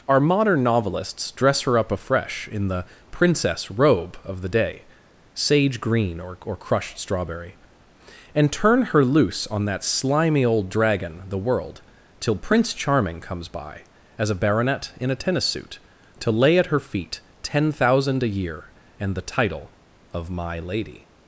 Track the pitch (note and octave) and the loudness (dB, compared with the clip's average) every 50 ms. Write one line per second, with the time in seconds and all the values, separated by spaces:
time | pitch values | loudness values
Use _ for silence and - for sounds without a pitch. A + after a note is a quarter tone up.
0 | _ - C3+ C3+ C#3+ D#3+ F#3 G3+ A3 G#3+ F#3 C#3+ B2 A#2+ A#2 A#2+ G#2+ F#2+ F2+ E2+ | _ 4 4 4 6 4 4 4 4 4 4 4 4 4 4 4 2 0 -4 -4
1 | - - - - - - - - B2 C3+ C#3 - - C3+ A#2+ A#2 G#2+ - G#2 - | -6 -6 -8 -8 -8 -8 -2 2 2 2 2 2 0 2 2 2 2 0 -4 -6
2 | - - C3+ A#2 - - - - - - A2 G#2+ G2+ F#2+ F#2 F2+ F2 - - - | -2 0 0 0 0 -2 -10 -10 -10 -8 -4 -2 -2 0 -2 -4 -6 -8 -16 -20
3 | - - - - F3 F3+ D#3+ - - F#2+ E2 - - - G2 A2 C#3 D3+ A#2 F2 | -20 -18 0 2 4 4 4 2 0 -2 -2 -2 -8 -8 0 4 4 4 4 4
4 | E2 F2+ - - - - F#2+ F#2 F#2 F#2+ F2+ A2+ G#2 E2+ - - - - - _ | 0 -8 -12 -14 -10 -10 -8 -6 -6 0 0 0 0 0 -4 -10 -18 -20 -20 _
5 | _ _ _ _ _ _ _ - - - D3 D3 C#3 C#3 B2+ A2+ - A2 A2+ A2+ | _ _ _ _ _ _ _ -6 0 2 4 4 4 2 0 -2 -2 0 2 2
6 | G#2+ F2+ E2 E2 F2 F2+ F2+ - - A2 F#2+ - - - B2 G2+ - - - - | 2 0 -2 -8 -10 -12 -14 -12 -8 -8 -8 -8 -2 0 0 0 0 -6 -10 -12
7 | - - G2+ F2+ F2 E2 E2 E2+ E2+ F2 - - - _ _ _ _ _ _ _ | -4 -4 -2 -2 -2 -4 -6 -10 -12 -14 -18 -20 -20 _ _ _ _ _ _ _
8 | - - - - - - - D3+ D3 C#3+ - - - G#3+ A#3 C4 A#3 - - D3+ | -20 -20 -20 -20 -20 -4 2 2 2 2 2 2 2 4 4 4 2 2 4 4
9 | C3+ B2 C#3+ D#3+ A#2+ E2+ - - - - G#2+ G#2 G#2 G2+ F#2+ F2+ - - - - | 4 6 4 4 2 2 0 -6 -6 -4 -2 -2 -2 -2 -2 -4 -4 -4 -4 -2
10 | - C3 C#3+ D3+ E3 E3 D#3 C#3+ B2+ A#2 A2+ A2 G2 F#2 F#2+ G#2+ A2 A2 G#2 F#2 | 0 0 0 2 2 2 2 2 2 2 2 0 0 -2 0 0 2 2 2 0
11 | E2 E2 D#2+ E2+ F#2+ G2 G2 F#2+ G2 B2 B2 F#2+ - - D#2+ - - - - _ | -4 -8 -12 -14 -10 -8 -6 -4 -2 -2 -2 -2 -2 -8 -14 -18 -20 -20 -20 _
12 | _ _ _ _ - A#2+ G#2+ F2+ - - G#3+ A3+ A3 - - - - D3+ C#3 C3+ | _ _ _ _ -2 -2 -2 -2 0 2 4 4 4 2 -4 -4 -2 2 2 2
13 | G#2+ E2+ E2+ E2 D#2+ - F#2+ F2 E2 - - - D2+ D2+ - - - _ _ _ | 2 0 -4 -8 -10 -10 -10 -10 -10 -10 -12 -12 -12 -12 -16 -18 -20 _ _ _
14 | _ _ _ - A2 G#2+ G#2+ F2 A2 G#2 G2+ A2+ A#2+ C3 C#3 - - - - - | _ _ _ -4 -2 -2 0 0 0 0 2 2 0 0 -2 -4 -6 -14 -10 -6
15 | B2 C3 C3+ - - F#3+ F#3 C#3 - - - - - - - - - _ _ _ | -4 -4 -4 -2 -2 -2 -2 0 -2 -4 -6 -6 -10 -14 -18 -20 -20 _ _ _
16 | _ _ _ - - A#2 A2 A2+ B2+ D3+ E3+ F3+ - - D3+ C#3 - - - G2+ | _ _ _ -4 -2 0 2 4 4 6 6 4 2 2 -2 -2 -2 -4 -6 -6
17 | E2 - - - _ _ _ _ - - - D3 D3+ D#3 D3 - C3 B2 C3 C#3 | -6 -6 -14 -16 _ _ _ _ -12 -4 0 0 0 0 0 2 2 4 4 4
18 | C3+ C#3 C3 C3 B2 A2+ G2 G2 F#2 E2 D#2+ D#2+ - - _ - _ - _ _ | 2 0 -2 0 0 -2 -2 -2 -4 -4 -6 -10 -16 -20 _ -20 _ -20 _ _
19 | G2+ G2 F#2 F#2 - - - - B2 G2 D#2+ C#2+ C#2 - _ _ _ _ _ _ | -4 -4 -4 -4 -8 -6 -2 -2 -2 -2 -2 -6 -12 -16 _ _ _ _ _ _
20 | _ _ - F2 E2+ E2+ F2+ F2 E2+ E2+ E2+ E2+ E2 F2+ F#2+ A2+ G#2 D2 B1+ - | _ _ -10 -8 -8 -6 -6 -6 -6 -6 -6 -8 -6 -6 -4 -6 -6 -6 -12 -20
21 | - _ _ _ _ | -20 _ _ _ _